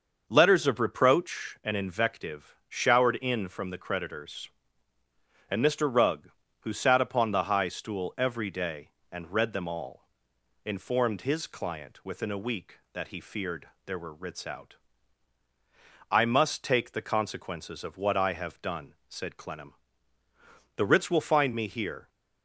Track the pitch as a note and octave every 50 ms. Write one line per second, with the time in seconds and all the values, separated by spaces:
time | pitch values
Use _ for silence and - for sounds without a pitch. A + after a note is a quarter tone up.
0 | _ _ _ _ _ _ A2 C#3 E3+ F#3+ G3 D#3+ D3 C#3+ A2+ - A#2 G2+ - -
1 | C3+ B2+ C3+ F3 F3 - - - - - - _ _ G#2+ G#2 G2+ G2 F#2 E2+ -
2 | A2+ A2 - - - E2 D2+ D2 - - - _ _ _ - - - B2+ A#2+ B2
3 | B2+ B2 A#2 A2+ B2+ B2+ B2 A2+ G2 F#2 - - G2 F#2 F2+ F2+ - - G2+ F#2
4 | F2 D#2+ D#2+ D2+ D2 C#2+ - - - - _ _ _ _ _ _ _ _ _ _
5 | _ _ _ _ _ _ _ _ _ _ G2 A2 B2+ D3+ D3 - D#3 C#3 A#2 B2
6 | A2+ F#2+ E2 D2+ D#2 F2 _ _ _ _ _ _ _ A2+ G#2 - - C3+ B2+ B2+
7 | B2+ - - B2 A2+ A2 G2+ F#2+ F2 F#2 G#2 G2 F#2+ F2+ - - - A2 G#2 F#2+
8 | F2+ F2 - - B2+ C3 A2+ A#2 A2 G2 D#2+ F#2 F2+ E2+ D#2 D2 D2 _ _ _
9 | _ _ F2+ F2 E2+ D#2+ F#2 G#2+ A#2 A#2 G#2 G2 F2+ E2+ E2+ E2 - - - -
10 | _ _ _ _ _ _ _ _ _ _ _ _ _ G#2+ G2+ F#2 - - B2+ B2+
11 | B2 A2+ G#2+ F2+ - C3 D3+ D#3+ - - - - G#2+ F2+ E2 D#2 D2 - _ -
12 | _ F#2+ F2+ - A2+ G#2 G#2 G2 G2+ B2 A#2+ F2+ - - - _ _ _ _ F2
13 | E2 - - F2 - - - G#2+ F#2+ F2+ E2+ D2+ - - _ _ _ - F#2+ F2
14 | E2+ E2 D2+ D#2 F#2 F2+ E2 - - E2 C#2 C2 C#2+ _ - _ _ _ _ _
15 | _ _ _ _ _ _ _ _ _ _ _ _ _ _ _ _ - - - -
16 | - _ F#2+ G#2+ A#2 A#2 A#2+ C3+ D#3 C#3+ - - - - C3 A#2+ A2+ - - -
17 | - - - G#2+ G#2+ - - - - - F2 D#2+ - - E2 D#2 - E2 - F#2+
18 | G2 G2+ F#2+ G2 F#2+ F#2+ F2+ E2 F#2 E2 - _ - F#2+ F2 D#2+ C#2+ C#2 _ _
19 | _ _ - - F#2 F2 - - - F2+ D#2 D2+ D2 C#2+ _ _ _ _ _ _
20 | _ _ _ _ _ _ _ _ _ - - - _ _ _ - G#2 G2 D3 F#3+
21 | - - F3 D#3+ - - D#3+ D3+ C#3+ C3 A#2 A#2 A2 G2+ - A#2+ G#2 F2 D2 C2+
22 | - _ _ _ _ _ _ _